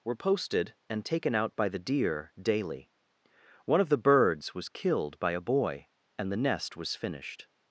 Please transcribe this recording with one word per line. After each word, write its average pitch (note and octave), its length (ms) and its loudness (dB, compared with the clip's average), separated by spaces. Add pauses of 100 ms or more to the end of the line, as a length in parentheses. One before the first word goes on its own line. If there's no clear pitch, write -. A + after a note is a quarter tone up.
were A#2+ 120 -2
posted C#3+ 580 0 (160)
and G#2+ 160 -4
taken D#3 300 -2
out A2 200 0
by G#2 140 0
the F#2 100 -4
deer F2 640 -2
daily. F2+ 500 -2 (720)
One D#3+ 160 4
of E3 80 0
the C#3+ 80 4
birds A2 580 4
was F2+ 140 -8
killed G2 500 -2
by F2+ 120 0
a F2 100 -2
boy, F2+ 460 0 (300)
and G2 140 -2
the G2 60 -2
nest A#2+ 380 -2
was E2 200 -6
finished. - 520 -8 (240)